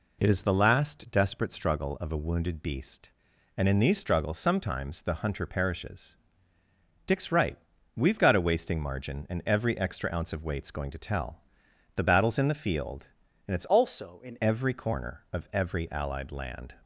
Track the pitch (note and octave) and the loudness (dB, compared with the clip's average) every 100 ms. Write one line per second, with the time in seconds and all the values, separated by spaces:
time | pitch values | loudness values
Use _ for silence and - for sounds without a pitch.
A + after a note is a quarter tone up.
0 | _ _ G#2 G2 - F#2+ G#2 B2+ D3 - | _ _ 2 4 2 4 4 4 0 -6
1 | - G2+ G2 - A2 - F2 D2+ C#2+ C#2 | 0 2 2 0 -4 -2 0 0 -2 -4
2 | D#2 D#2 D#2 E2+ E2+ D#2 D#2+ C2+ - - | -4 -2 0 0 -2 -4 -4 -6 -8 -14
3 | - _ _ _ _ - F#2+ G2+ B2 G#3 | -18 _ _ _ _ 0 4 6 4 2
4 | - E2 D2+ D#2+ E3+ F#3+ G2+ C2 C#2 - | 2 2 2 -2 0 0 -2 -4 -6 -6
5 | - E2+ G#2+ G2 F2 F#2+ F#2 E2+ - - | -4 -2 -4 -4 -4 -2 -2 -2 -10 -14
6 | - _ _ _ _ _ _ _ _ _ | -16 _ _ _ _ _ _ _ _ _
7 | - F#3+ - E3 F2 - _ _ _ - | -2 0 2 2 2 -4 _ _ _ 2
8 | D#3+ A3 D#3 G#2 E2+ E2+ - E2 C#2+ C2+ | 2 6 6 6 4 2 0 -2 -2 -4
9 | C2 C#2 C#2+ F2 - G#2 A#2 - F#2 - | -6 -8 -6 -6 0 2 2 0 -4 -2
10 | - E2+ E2 D#2 D#2 C#2 - D#2+ C#2+ C#2+ | -4 -2 -4 -6 -4 -4 -6 -6 -6 -8
11 | - G2+ A#1+ - _ _ _ _ _ - | -4 -4 -4 -10 _ _ _ _ _ -2
12 | F2+ F2+ A2 A#2 C#3 D3+ G#2 D2+ A#1+ C#2+ | 4 4 4 2 0 0 -2 -2 -4 -10
13 | - _ _ _ - F#2 - G#3+ B3 - | -16 _ _ _ -4 -4 4 4 4 -4
14 | F#2 F2 B2 A#2 A2 A2+ C3 B2+ A2 D2 | -8 -14 -16 0 0 2 -2 -2 -4 -4
15 | A#1+ D#2+ _ E2+ - G2 F2+ F2 E2 D2 | -6 -10 _ -8 -4 -2 -2 -2 -4 -4
16 | C#2+ C2+ C#2 C#2 C2 A#1 B1+ - | -4 -6 -8 -8 -8 -10 -14 -16